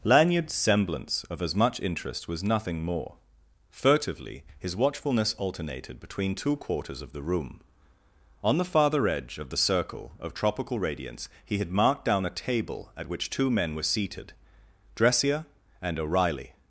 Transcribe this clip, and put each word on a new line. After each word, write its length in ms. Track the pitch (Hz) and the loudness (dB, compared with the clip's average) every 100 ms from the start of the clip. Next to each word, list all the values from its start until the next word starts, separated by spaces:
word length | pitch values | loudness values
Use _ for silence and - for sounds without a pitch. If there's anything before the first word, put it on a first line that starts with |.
Lanyard's 520 | 107 135 170 175 160 | 8 8 8 4 0
semblance 680 | - - 104 95 73 - - - | 0 4 4 2 -2 -4 -8 -6
of 140 | - | -4
as 100 | 85 | -2
much 260 | 90 117 - | 2 2 2
interest 480 | 95 85 69 - - | -4 -4 -6 -8 -6
was 160 | 82 | -4
nothing 400 | 98 110 101 80 | 2 0 0 -4
more; 340 | 85 85 65 - _ _ _ _ _ | -2 -2 -4 -12 _ _ _ _ _
furtively 720 | - 135 151 - 80 58 53 - - | 0 4 4 0 -8 -10 -14 -16 -10
his 180 | 92 | -8
watchfulness 600 | 90 139 - 147 120 107 | 0 0 0 0 0 0
alternated 640 | - 95 - 78 65 - 62 | -2 -4 -4 -8 -8 -10 -14
between 340 | - - 95 | -10 -4 -2
two 220 | 92 143 | -2 -2
quarters 480 | 147 - 80 73 67 | -2 -2 -4 -4 -10
of 100 | 69 | -10
the 80 | 71 | -8
room. 400 | 73 90 67 - - _ _ _ _ _ _ - | -2 -2 -2 -12 -20 _ _ _ _ _ _ -2
On 140 | 104 147 | 0 2
the 80 | |
farther 420 | 180 156 147 147 104 | 2 4 4 4 2
edge 300 | 76 64 - | 0 -4 -10
of 140 | 69 | -6
the 120 | 71 | 0
circle 500 | - 92 85 52 55 - | 2 2 0 -8 -12 -10
of 140 | 82 | -10
tropical 460 | - 107 104 127 120 | 0 0 0 -4 -2
radiance 500 | 85 71 64 57 - - | -2 -4 -10 -12 -14 -16
he 140 | - 101 | -4 -2
had 120 | 87 | 0
marked 320 | 92 117 139 | 4 4 4
down 220 | 123 101 | 0 0
a 60 | 92 | 0
table 580 | - - 120 92 57 - - | -4 -2 -2 -2 -8 -10 -12
at 120 | 78 | -8
which 200 | 85 - | -6 -4
two 220 | - 135 | -2 2
men 240 | 113 85 | 2 0
were 80 | 78 | -2
seated, 500 | - 110 98 - - - - - - _ _ | -2 -2 -2 -6 -14 -20 -20 -20 -20 _ _
Dressier 500 | - 117 - 139 147 160 _ _ _ | 4 4 4 0 -2 -6 _ _ _
and 160 | 90 82 | -4 -2
O'Reilly. 540 | 78 90 90 69 65 _ _ | 0 2 2 0 -10 _ _